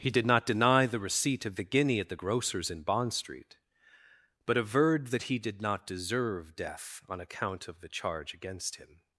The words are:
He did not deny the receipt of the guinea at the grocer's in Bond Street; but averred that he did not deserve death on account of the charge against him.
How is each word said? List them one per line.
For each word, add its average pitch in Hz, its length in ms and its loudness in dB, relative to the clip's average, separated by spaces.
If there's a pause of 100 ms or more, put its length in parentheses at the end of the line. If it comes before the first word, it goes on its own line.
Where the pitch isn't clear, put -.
He 131 80 0
did 117 160 4
not 120 220 6
deny 123 400 6
the 117 100 -2
receipt 117 480 -2
of 98 120 -4
the 107 60 -4
guinea 135 360 2
at 95 100 -4
the 92 60 -4
grocer's 95 580 -2
in 80 120 -8
Bond 110 300 0
Street; - 440 -10 (880)
but 120 100 2
averred 135 520 2
that 120 160 -2
he 131 140 -2
did 104 240 -6
not 104 240 -2
deserve 92 720 -4
death - 540 -10
on 92 100 -8
account 95 480 -6
of 82 140 -16
the 82 80 -16
charge 82 440 -6
against 92 440 -8
him. 73 240 -20 (160)